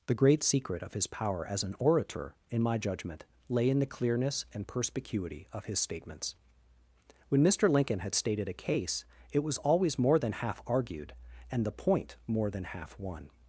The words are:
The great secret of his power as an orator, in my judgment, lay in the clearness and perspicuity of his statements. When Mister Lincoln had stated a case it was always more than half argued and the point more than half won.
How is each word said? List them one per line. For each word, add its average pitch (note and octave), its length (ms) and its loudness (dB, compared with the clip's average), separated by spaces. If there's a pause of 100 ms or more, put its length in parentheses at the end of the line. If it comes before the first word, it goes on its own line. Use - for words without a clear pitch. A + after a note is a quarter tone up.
The B2+ 80 4
great C#3+ 260 6
secret F#2+ 400 0
of - 120 -10
his G#2 120 0
power F#2+ 400 -2
as G2+ 180 -2
an G2 140 -4
orator, A#2+ 560 0 (160)
in A#2 140 0
my A#2 160 2
judgment, F#2 460 -4 (220)
lay A#2+ 220 2
in C3+ 80 2
the C#3 80 2
clearness B2 640 -2
and G#2 160 -8
perspicuity F#2+ 880 -4
of G2+ 140 -8
his G2+ 120 -4
statements. - 580 -6 (920)
When C#3 160 6
Mister G3 240 4
Lincoln C#3 320 2
had F#2+ 160 -4
stated G#2 320 0
a F#2+ 60 -6
case - 500 -4 (300)
it D3 60 4
was D3 180 -2
always E3 420 2
more C#3 180 4
than A#2 140 0
half G#2+ 340 -4
argued A2+ 500 -2 (360)
and A#2+ 140 0
the G#2 60 -2
point - 440 0 (120)
more A2 220 0
than F#2+ 140 -4
half - 340 -10
won. E2 320 -10 (180)